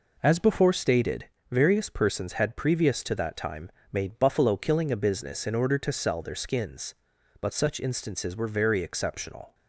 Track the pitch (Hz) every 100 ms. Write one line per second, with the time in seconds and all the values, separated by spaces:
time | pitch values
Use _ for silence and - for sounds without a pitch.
0 | _ _ 160 170 220 - 185 185 - 123
1 | 104 60 - _ _ 123 151 202 - -
2 | 104 - 90 - 107 - 151 165 156 -
3 | - 101 80 - 80 78 82 _ _ 101
4 | 95 110 135 - 120 101 - 156 160 110
5 | 104 95 69 71 113 113 127 139 - -
6 | 107 82 80 78 - 127 92 65 - _
7 | _ _ _ _ 101 - 147 - 131 123
8 | - 92 90 101 113 107 110 104 85 -
9 | 87 - - - - _